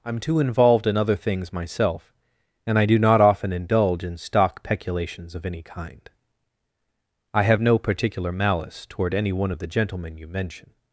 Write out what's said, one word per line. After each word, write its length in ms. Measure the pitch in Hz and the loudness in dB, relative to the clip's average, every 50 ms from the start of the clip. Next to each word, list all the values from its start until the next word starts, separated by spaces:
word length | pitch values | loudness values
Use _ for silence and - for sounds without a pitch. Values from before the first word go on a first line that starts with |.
| _ | _
I'm 160 | 120 117 117 | -6 -6 -6
too 200 | - 156 165 160 | -2 0 0 2
involved 480 | 143 127 113 127 123 120 120 110 110 | 2 2 4 6 6 6 6 6 4
in 100 | 113 101 | 2 2
other 180 | 104 110 104 104 | 2 2 2 0
things 380 | - - 110 98 92 92 87 - | 0 0 -4 -2 -2 -4 -6 -6
myself, 580 | 90 85 - - - 113 90 82 80 _ _ _ _ _ _ _ _ _ _ _ _ _ | -8 -8 -6 -2 -2 0 0 -2 -4 _ _ _ _ _ _ _ _ _ _ _ _ _
and 140 | 110 110 107 | 0 2 2
I 60 | 107 | 4
do 120 | 104 113 | 4 4
not 240 | 110 110 110 110 107 | 4 6 4 6 8
often 320 | 104 104 101 - - 98 92 | 6 6 6 2 -4 -6 -4
indulge 500 | 87 90 87 113 113 107 92 90 85 87 | -6 -2 0 2 2 2 2 0 -2 -4
in 140 | 87 85 | -8 -10
stock 460 | 82 - - - 107 95 90 - - _ | -10 -12 -2 2 2 2 2 0 -10 _
peculations 720 | - 107 - - 95 90 87 85 87 - - 87 82 85 | -4 -4 -4 -4 -6 -4 -4 -4 -6 -8 -14 -16 -12 -12
of 100 | 87 80 | -8 -8
any 160 | 92 87 82 | -8 -8 -10
kind. 480 | 82 - - 87 85 73 62 - _ - _ _ _ _ _ _ _ _ _ _ _ _ _ _ _ _ _ _ _ _ _ _ _ _ - | -12 -14 -14 -12 -12 -12 -14 -20 _ -20 _ _ _ _ _ _ _ _ _ _ _ _ _ _ _ _ _ _ _ _ _ _ _ _ -2
I 100 | 107 101 | 0 2
have 180 | 107 110 104 | 4 2 2
no 180 | 113 120 117 | 4 2 2
particular 540 | 110 - - 95 - - 110 - 95 90 87 | 2 0 -2 -4 -2 -4 -4 -4 -4 -6 -6
malice 540 | 87 92 101 101 95 85 78 - - - - | -4 -2 -2 0 0 -2 -4 -10 -16 -20 -20
toward 260 | _ - - 92 87 90 | _ -6 -4 -2 -2 0
any 180 | 101 107 101 | -2 -2 -2
one 200 | 92 92 98 95 | -2 -2 -2 -4
of 80 | 90 80 | -4 -6
the 80 | 87 | -10
gentlemen 500 | 80 - 113 110 101 101 90 85 80 80 | -6 -2 -4 -4 -2 -4 -10 -10 -10 -12
you 100 | 80 80 | -14 -16
mention. 440 | 82 85 95 95 85 - - - _ _ _ _ _ | -10 -6 -6 -6 -6 -10 -16 -20 _ _ _ _ _